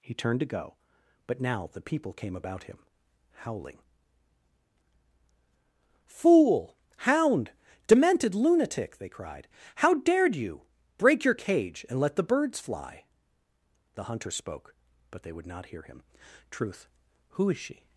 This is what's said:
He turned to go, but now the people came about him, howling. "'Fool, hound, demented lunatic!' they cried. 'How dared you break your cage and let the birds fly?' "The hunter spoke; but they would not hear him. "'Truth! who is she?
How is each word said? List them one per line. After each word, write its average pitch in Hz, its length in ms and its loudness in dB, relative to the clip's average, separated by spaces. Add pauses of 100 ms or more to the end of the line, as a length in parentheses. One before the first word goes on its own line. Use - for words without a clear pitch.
He - 120 -12
turned 120 260 0
to 151 60 -2
go, - 300 -10 (520)
but 123 120 -6
now 120 320 -4
the - 100 -14
people - 300 -8
came 92 240 -10
about 92 280 -10
him, - 160 -18 (520)
howling. 92 480 -12 (2250)
"'Fool, 311 720 6 (220)
hound, 262 520 2 (360)
demented 269 480 6
lunatic!' 262 640 0
they 95 120 -14
cried. 78 400 -16 (280)
'How 349 180 4
dared 339 420 2
you 101 260 -6 (340)
break - 280 4
your 254 100 4
cage 113 540 -4
and 131 120 -4
let 143 160 0
the 196 60 0
birds 262 380 -2
fly?' 73 440 -10 (920)
"The 101 100 -10
hunter 110 260 -8
spoke; - 440 -12 (360)
but - 120 -16
they 82 100 -14
would 80 140 -12
not 90 200 -12
hear 80 160 -16
him. - 200 -20 (480)
"'Truth! - 380 -8 (420)
who 196 200 0
is 143 80 -2
she? - 260 -16 (120)